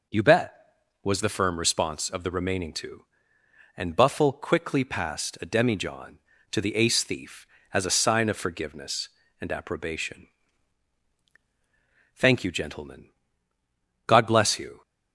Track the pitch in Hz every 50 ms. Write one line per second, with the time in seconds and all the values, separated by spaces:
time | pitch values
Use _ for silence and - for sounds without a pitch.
0 | _ _ - 107 104 143 165 175 - - - - _ _ _ _ _ _ _ _
1 | _ 98 101 95 107 104 - - 95 92 85 82 85 - - - 87 80 76 -
2 | - - 92 92 87 92 87 92 90 92 95 92 87 78 - - - 67 - -
3 | _ _ _ _ _ _ _ _ _ _ _ _ - _ _ - 98 87 80 -
4 | 123 143 - - 156 143 - - - - - 165 - - - 139 127 - - -
5 | 87 78 73 - - - - - - 85 - 110 120 123 110 87 - 76 69 67
6 | 64 - - - _ _ _ _ _ _ - 107 92 101 - 107 113 120 - -
7 | - - 92 67 67 - - - - _ _ _ _ _ - 101 95 90 - -
8 | - 120 110 110 113 107 98 - - 92 85 - 80 76 78 76 69 - - -
9 | - - _ _ _ _ _ _ 87 82 80 73 - - 87 76 87 82 80 78
10 | - - - - - _ _ _ _ _ _ _ _ _ _ _ _ _ _ _
11 | _ _ _ _ _ _ _ _ _ _ _ _ _ _ _ _ _ _ _ _
12 | _ _ _ - - 131 127 120 - 92 80 - 80 76 - - 73 69 65 -
13 | - _ _ _ _ _ _ _ _ _ _ _ _ _ _ _ _ _ _ _
14 | _ - 113 120 113 104 113 110 104 - - - - - - - _ _ _ _
15 | _ _